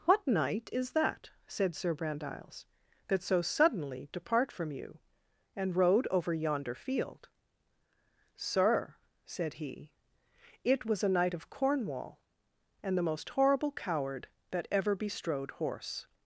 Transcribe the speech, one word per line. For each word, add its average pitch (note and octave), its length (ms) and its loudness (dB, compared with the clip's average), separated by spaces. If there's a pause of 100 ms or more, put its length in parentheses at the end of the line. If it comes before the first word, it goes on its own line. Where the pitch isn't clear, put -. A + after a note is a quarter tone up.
What G4+ 220 4
knight E3+ 440 2
is B3+ 200 -4
that, - 380 0 (180)
said F3+ 280 -2
Sir F3 180 -2
Brandiles, D3+ 720 -6 (420)
that F#3+ 140 2
so F3+ 200 2
suddenly D#3 720 0
depart A#3 400 0
from D#3 200 -4
you, B2+ 280 -8 (560)
and F#3+ 200 -2
rode F#3 340 6
over F3 240 0
yonder D3+ 420 0
field? - 540 -4 (1040)
Sir, F#3+ 600 2 (300)
said D#3+ 300 -4
he, D3 380 -10 (720)
it C4+ 220 2
was A3 180 0
a G3 60 4
knight F3+ 240 2
of E3 160 -10
Cornwall, A#3+ 680 -2 (640)
and F#3+ 140 0
the F3 60 2
most D#3 260 -4
horrible C#4 420 2
coward C#3 560 -4 (240)
that F3+ 200 -4
ever G3 240 2
bestrode D#3+ 560 -4
horse. - 560 -6 (180)